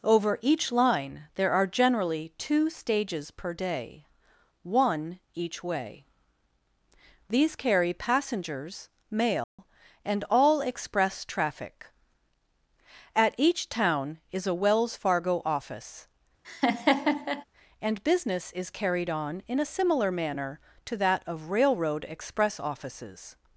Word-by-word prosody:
Over 215 -1 +4
each 300 +3 +3
line 230 - +2
there 190 0 +2
are 195 +1 +4
generally 185 -8 +1
two 305 +1 +2
stages 210 - -2
per 175 -1 -7
day, 170 -3 -6 0.6
one 180 -6 +1 0.2
each 170 0 -6
way. 175 -3 -6 1.2
These 290 +8 +3
carry 180 -8 +2
passengers, 190 - -3 0.2
mail, 215 -3 -1 0.4
and 205 0 -2
all 280 +7 +6
express 205 -7 -1
traffic. - - -4 1.3
At 220 -1 +5
each 335 +6 +3
town 160 - 0
is 190 +1 -4
a 185 - +1
Wells 210 +5 +2
Fargo 180 -3 +1
office, 150 -3 -5 1.7
and 215 -1 -2
business 260 - 0
is 180 0 -6
carried 180 -3 -1
on 155 +3 -4
in 255 +4 -1
a 300 - +1
similar 310 - +1
manner 145 -4 -4 0.3
to 235 - -5
that 190 -1 +2
of 165 -1 -8
railroad 195 - +2
express 210 +6 -2
offices. 130 -9 -9
190 Hz, 110 wpm, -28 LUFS, 165-235 Hz, 1.7 s, all